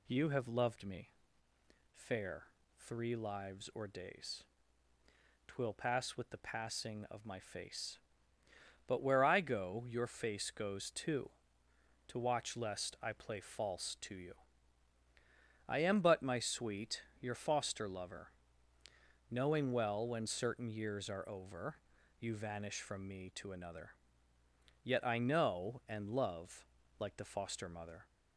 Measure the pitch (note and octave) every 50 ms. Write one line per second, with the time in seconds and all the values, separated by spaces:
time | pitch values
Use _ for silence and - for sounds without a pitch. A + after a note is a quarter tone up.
0 | _ - B2 C3 D#3 D#3+ C#3 C#3 A#2+ A#2 A#2 A#2+ B2 A#2 A2 - - G2+ F#2+ E2+
1 | - - _ - - _ _ - _ _ _ _ _ _ - _ _ _ _ -
2 | - - B2+ A2+ G2+ F#2 D2+ - - - _ _ _ _ _ - - - B2 A#2
3 | A#2 A#2 A#2+ A#2 A2 G#2 G2+ G2+ G2 G2 F#2+ G2 - - - G#2+ G#2+ G2 - F#2
4 | F2+ F#2 - - - - - - - _ _ _ _ _ _ _ _ _ _ _
5 | _ - _ - - - _ _ _ - - - B2 A2 G2+ - - B2 B2 C3
6 | C3 - - - A2+ _ - - - - - A2+ A2 A2+ - - - A#2 G#2+ G#2+
7 | G#2 - - G#2+ G#2+ A2 F#2+ F#2+ - - - F2+ F2+ - - - - - - -
8 | - _ _ _ _ _ _ _ _ - - - - - - - - - C3 A#2
9 | C3 C3+ C3+ C3 C3+ D3 F3 G3+ F3 C3+ B2 G#2 F#2+ F2+ F#2 A#2 A#2+ B2 A#2 A#2+
10 | A#2+ A#2+ - - - A2+ G#2 G2 - - - - G#2+ G2+ G2 G2 - - - -
11 | - - D#3 C3 - - - _ _ _ _ _ _ _ _ _ _ _ _ _
12 | _ - - B2+ A#2 B2 B2 A#2 - - - A#2+ A#2 G#2+ G2+ - - - - -
13 | - A2+ G#2+ - - - A2 G2 - - - - A2 G2+ F2+ - - - - -
14 | - - G2+ F#2 F2+ F2 - - - _ _ _ _ _ _ _ _ _ _ _
15 | _ _ _ - - - - - - - - _ - - A#2+ C#3 D#3+ F3+ G#3 G#3
16 | E3+ F3 D#3+ - C#3 C3+ B2 A#2+ - - - - A#2+ A2 G2+ G2 A2+ - - -
17 | - - - - - B2 A#2+ - - - D3+ D3 - - - - A2 G2+ F#2 F#2
18 | F2+ F#2 F#2+ - - - _ _ _ _ _ _ - _ _ _ _ - - -
19 | - - - _ _ - A#2 B2 C3+ D3 D#3 D3+ C#3+ C3 B2 A#2+ A2+ G#2 G#2 G#2
20 | A#2 A#2+ A#2+ A2+ A2 G#2+ - - B2+ A#2+ - - B2 A2+ G#2+ A2 A2 G#2+ G#2 G2+
21 | G2 - G2 F#2+ - - G#2 F#2+ F#2 F#2+ F#2 E2+ G2 D3 D#3 - _ _ - -
22 | - _ _ _ A#2 A#2 A2 G#2 A2 G#2+ G#2 G#2 G#2 G2+ - - - - G#2 G2
23 | G2 F#2+ G2 F#2+ F#2 F#2 - - - G#2 F#2+ F2+ F2 E2+ E2 D#2+ D#2 G#2+ - _
24 | _ _ _ _ _ _ _ _ _ _ _ _ _ - _ _ _ A#2 B2+ A#2+
25 | - B2+ A#2 A#2 A#2+ B2 D3 E3+ D#3 A#2+ F#2 F2 F2+ G#2+ B2 B2+ _ - A2 G#2+
26 | G#2 G2+ A2+ C3+ B2+ G2+ F2 E2 F2 F#2 - - - _ _ _ _ _ _ -
27 | G#2+ G2 - - G2+ - - G2+ G2 - - - G2 F2 E2+ E2 E2 E2+ E2 E2+
28 | - _ _ _ _ _ _